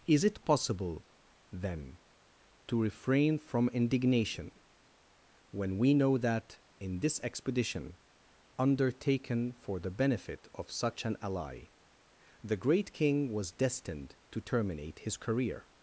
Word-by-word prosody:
Is 150 -3 +6
it 210 0 +2
possible, 100 - +1 0.5
then, 85 -8 -7 0.7
to 115 -1 +1
refrain 135 +8 +3
from 120 -5 +1
indignation, 125 -2 +2 1.0
when 95 -1 -3
we 130 +6 +6
know 135 -2 +5
that, 115 -2 -1 0.2
in 95 -2 -5
this 155 +6 +1
expedition, 125 -3 -3 0.6
undertaken 130 -2 +1
for 100 -6 -6
the 95 +2 -5
benefit 125 +1 -1
of - - -9
such 120 0 -2
an 110 -2 -2
ally, 90 - -6 0.7
the 110 0 -1
great 160 - +2
king 145 -5 +2
was 100 -4 -3
destined 125 - -3
to - - -5
terminate 85 -10 -3
his 110 -3 -3
career? 115 +2 -2
120 Hz, 120 wpm, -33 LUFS, 100-135 Hz, 1.0 s, Is